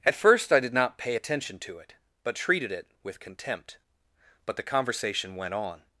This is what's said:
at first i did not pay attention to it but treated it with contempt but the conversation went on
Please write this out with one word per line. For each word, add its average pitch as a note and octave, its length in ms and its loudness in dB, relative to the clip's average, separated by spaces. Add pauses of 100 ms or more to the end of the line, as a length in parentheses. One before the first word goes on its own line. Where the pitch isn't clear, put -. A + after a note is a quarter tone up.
at D3 120 4
first A3+ 360 6
i D3 80 8
did B2 140 0
not B2+ 240 2
pay B2 180 -4
attention A#2+ 480 -4
to E2+ 180 -12
it - 160 -20 (280)
but A#2+ 140 -4
treated D#3+ 340 0
it F2 180 -6 (140)
with G2 160 -8
contempt - 600 -10 (680)
but - 120 -4
the G#2+ 60 -6
conversation A2 760 -2
went F#2 180 -4
on F#2 280 -4 (180)